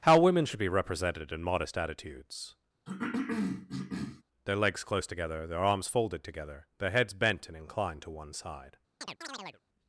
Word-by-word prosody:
How 160 0 +11
women 175 -2 +8
should 125 - -4
be 100 -3 +2
represented 90 -4 0
in 80 +1 -6
modest 90 0 -1
attitudes, - - -6 1.9
their 100 - +1
legs 100 -3 +2
close - - 0
together, 80 -2 -5
their 85 +3 -2
arms 100 -2 +3
folded 115 -6 +1
together, 75 -2 -11
their - - -1
heads 125 -5 +4
bent 95 -3 +2
and 80 - -14
inclined 80 0 -4
to - - -13
one 80 -1 -12
side. - - -10
90 Hz, 145 wpm, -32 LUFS, 80-105 Hz, 1.9 s, How